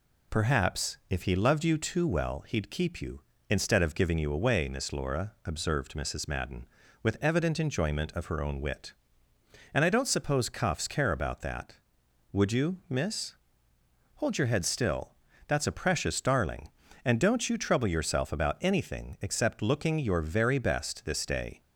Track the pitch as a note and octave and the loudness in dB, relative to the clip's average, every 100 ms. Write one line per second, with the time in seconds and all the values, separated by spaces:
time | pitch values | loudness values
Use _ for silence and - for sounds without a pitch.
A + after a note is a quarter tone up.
0 | _ _ _ A2 A2 C3+ F2+ - - - | _ _ _ 0 4 4 4 0 -6 -8
1 | _ F#2 - F2+ A#2 D3+ E3 D#3 - F3+ | _ -2 2 4 4 4 2 0 -2 -2
2 | E3+ E2 B1+ C2+ - A2 G2 - F3 - | 0 0 -2 -6 -4 -4 -4 -4 -4 -4
3 | B1 C2+ _ _ _ G2 - G#2+ E2 - | -10 -10 _ _ _ 0 4 4 4 2
4 | F2 E2 D2 D2+ A#2+ G#2+ C#2 C2 - C#2+ | 2 2 0 0 2 2 0 -4 -6 -4
5 | C2 C#2+ G#2 _ - D2+ - D2+ C2 D2+ | -4 -4 -4 _ -8 -4 0 -2 -2 -6
6 | C#2+ D#2 - C#2 B1+ B1 B1 _ - _ | -6 -6 -6 -4 -6 -10 -14 _ -20 _
7 | A2 - D3+ E3 E3 D#3 D#3 - D#2 D2+ | -2 0 0 2 0 0 -2 0 0 0
8 | D#2 F2+ - D2+ D2 C#2 C#2+ - - _ | -2 -6 -4 -4 -2 -2 -4 -6 -12 _
9 | _ _ _ _ _ - - C#3 E3 A3+ | _ _ _ _ _ -20 -4 0 2 2
10 | C4+ F3 - C#3 A#2+ - G#2+ D#2 - - | 2 -2 2 0 0 0 -2 0 -4 0
11 | B2+ C#2+ C2+ - C#2+ A#1+ - - _ _ | 0 0 -2 -4 -6 -8 -10 -18 _ _
12 | _ _ _ G2 G2+ A#2+ D3+ F#3 _ B2+ | _ _ _ 2 2 2 0 -4 _ -2
13 | F3+ - - _ _ _ _ _ _ _ | -2 -4 -10 _ _ _ _ _ _ _
14 | _ _ D4+ F#3+ B2 A2 E2+ - A2 C2 | _ _ -2 0 2 2 0 0 0 0
15 | - _ _ _ - D3 - - F3+ E3+ | -6 _ _ _ -2 0 0 -2 0 0
16 | - - - C3 E2+ A1+ - _ _ - | 0 0 0 2 0 -4 -14 _ _ -6
17 | B2+ A#2 F#3 B3 - A#3 - D#3+ A2 D#2+ | 0 4 4 2 -2 -4 0 2 2 0
18 | - C#2 C2+ D2+ D2+ - F3 D#3 - B1 | 0 0 -2 0 0 0 0 0 -2 -8
19 | B1 - G2+ - A2+ - G#2+ D3+ D#3+ D#3 | -8 -8 -6 0 0 0 0 2 0 0
20 | B2 F2 D#2+ G2+ A#2 C#3 G2+ B1+ - - | 2 0 2 2 2 2 0 0 -4 -8
21 | - D2 - C2 A#1+ - _ | -6 -4 -2 -2 -4 -12 _